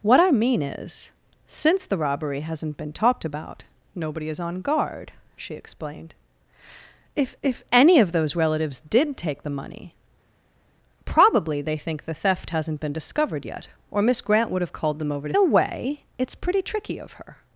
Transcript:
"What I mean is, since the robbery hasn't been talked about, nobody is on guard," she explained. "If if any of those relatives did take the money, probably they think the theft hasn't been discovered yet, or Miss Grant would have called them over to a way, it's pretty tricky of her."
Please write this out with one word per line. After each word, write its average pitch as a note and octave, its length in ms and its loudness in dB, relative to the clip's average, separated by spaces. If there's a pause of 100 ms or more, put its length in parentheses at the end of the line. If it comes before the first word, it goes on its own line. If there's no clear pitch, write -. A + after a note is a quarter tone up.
"What A#3 180 6
I F4+ 120 6
mean A3+ 320 2
is, - 480 -8 (360)
since - 380 0
the G3 120 -2
robbery D3 440 -2
hasn't D#3 340 -6
been D3+ 160 -8
talked A#3 320 0
about, D3+ 420 -8 (280)
nobody D#3 360 -6
is D#3 100 -6
on F3 220 -4
guard," F3+ 500 -2 (240)
she - 180 -12
explained. D#3 640 -12 (1000)
"If C#4 260 -2
if B3+ 300 -2
any D4 260 8
of F3 140 4
those D#3+ 240 0
relatives D#3 440 0
did C#4 360 2
take D#3 260 -6
the C#3+ 80 -6
money, C#3+ 440 -10 (1120)
probably F#3 560 4
they D#3 160 -2
think D#3 300 -6
the E3 80 -6
theft - 380 -2
hasn't D#3+ 280 -2
been D3 140 -4
discovered D#3+ 520 -2
yet, - 220 -10 (240)
or G3+ 100 0
Miss A#3+ 200 2
Grant G#3+ 280 0
would F#3 120 -2
have E3+ 100 -4
called D3+ 280 -4
them D3+ 120 -2
over C#3+ 160 -4
to D3 80 -2
a G4+ 80 4
way, A3 640 0 (120)
it's - 200 -4
pretty F#4 260 -2
tricky G4 340 -6
of - 180 -14
her." - 240 -18 (160)